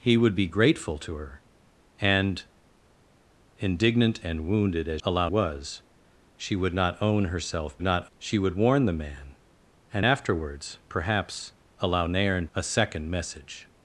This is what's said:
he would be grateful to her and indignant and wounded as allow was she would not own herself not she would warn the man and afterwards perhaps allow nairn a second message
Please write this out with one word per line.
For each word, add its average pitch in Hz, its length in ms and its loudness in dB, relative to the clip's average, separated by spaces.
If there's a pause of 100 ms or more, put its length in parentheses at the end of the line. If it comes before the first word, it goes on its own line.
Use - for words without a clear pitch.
he 120 140 6
would 117 160 4
be 95 140 0
grateful 98 500 2
to 85 200 -10
her 71 260 -14 (560)
and 98 440 2 (1160)
indignant 113 640 2
and 80 240 -4
wounded 90 420 0
as 78 140 -4
allow 87 260 2
was 82 560 -2 (560)
she - 180 -4
would 92 160 0
not 90 300 0
own 104 240 2
herself 82 560 -6
not 90 360 0
she - 220 -4
would 95 160 2
warn 123 320 4
the 85 140 0
man 69 340 -12 (580)
and 101 140 0
afterwards 82 720 -2 (140)
perhaps 95 640 -4 (260)
allow 90 260 2
nairn 92 480 0
a 87 80 -2
second 82 480 -2
message - 560 -8 (180)